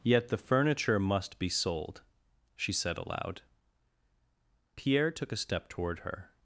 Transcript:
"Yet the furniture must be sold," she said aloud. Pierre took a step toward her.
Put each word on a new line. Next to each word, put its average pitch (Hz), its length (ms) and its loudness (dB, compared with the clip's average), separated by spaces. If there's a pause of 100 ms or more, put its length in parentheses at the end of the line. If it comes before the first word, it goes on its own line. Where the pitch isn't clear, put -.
"Yet 120 260 4
the 110 80 0
furniture 135 600 2
must 98 380 0
be 92 100 -2
sold," - 540 -2 (540)
she - 160 -4
said 87 260 -2
aloud. - 460 -6 (1300)
Pierre 143 360 2
took - 200 -8
a 110 60 -4
step - 320 -4
toward 85 300 -4
her. - 340 -10 (120)